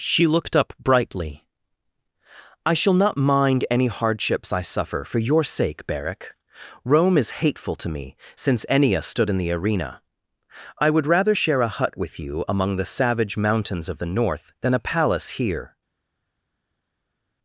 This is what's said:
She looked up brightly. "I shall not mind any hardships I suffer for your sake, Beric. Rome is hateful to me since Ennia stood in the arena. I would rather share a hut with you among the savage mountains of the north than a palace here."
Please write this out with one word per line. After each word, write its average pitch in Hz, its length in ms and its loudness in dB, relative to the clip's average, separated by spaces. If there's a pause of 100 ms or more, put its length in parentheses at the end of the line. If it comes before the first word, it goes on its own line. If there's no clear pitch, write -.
She - 220 2
looked 165 300 0
up - 240 2
brightly. 98 640 0 (1200)
"I 165 80 4
shall 185 220 4
not 180 340 2
mind 135 400 4
any 123 160 2
hardships 113 640 -2
I 92 120 -2
suffer 82 400 -4
for - 160 -4
your 143 240 2
sake, - 420 -4
Beric. 78 480 -8 (500)
Rome 165 360 4
is - 260 -2
hateful 98 300 -2
to - 140 -6
me 71 280 -8 (180)
since 123 320 0
Ennia 123 360 2
stood 107 260 0
in 98 80 0
the 87 140 -2
arena. 87 500 -2 (760)
I 151 100 2
would 151 160 2
rather 185 300 2
share 147 280 0
a 110 140 0
hut - 220 -2
with 90 200 -6
you 73 300 -4
among 98 300 0
the 92 160 -4
savage 117 420 0
mountains 104 540 -2
of 85 80 -6
the 85 160 -4
north 98 480 -2
than 127 120 0
a 123 120 -2
palace 131 460 0
here." 90 440 -4 (1700)